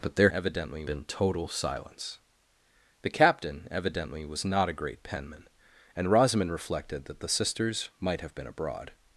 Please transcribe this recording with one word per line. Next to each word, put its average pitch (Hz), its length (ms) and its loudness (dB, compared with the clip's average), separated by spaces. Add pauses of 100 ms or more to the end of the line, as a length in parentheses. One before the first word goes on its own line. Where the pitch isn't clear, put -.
But - 140 -4
there 101 140 8
evidently 78 560 -4
been 71 180 -4
total 85 440 -2
silence. - 720 -6 (800)
The 98 80 -2
Captain 110 600 4
evidently 82 560 -4
was 76 200 -6
not 95 240 2
a 80 40 -4
great 71 300 -6
penman, 73 440 -10 (480)
and 92 160 2
Rosamond 110 400 6
reflected 78 540 -4
that - 140 -12
the 85 80 -6
sisters - 640 -2 (100)
might 90 220 -2
have 80 120 -10
been 65 140 -10
abroad. - 440 -6 (240)